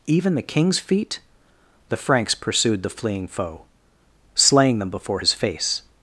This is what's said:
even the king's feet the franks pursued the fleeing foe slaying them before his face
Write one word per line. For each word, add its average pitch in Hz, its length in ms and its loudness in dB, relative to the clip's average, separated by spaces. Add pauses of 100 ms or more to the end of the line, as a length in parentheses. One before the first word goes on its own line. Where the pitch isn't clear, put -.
even 170 280 2
the 120 60 -2
king's 170 380 0
feet - 400 -2 (680)
the 117 80 -2
franks 120 380 0
pursued 107 480 0
the 95 60 -4
fleeing 98 380 -6
foe 85 360 -8 (720)
slaying 135 460 4
them 95 100 -4
before 98 300 -4
his - 160 -2
face - 480 -4 (220)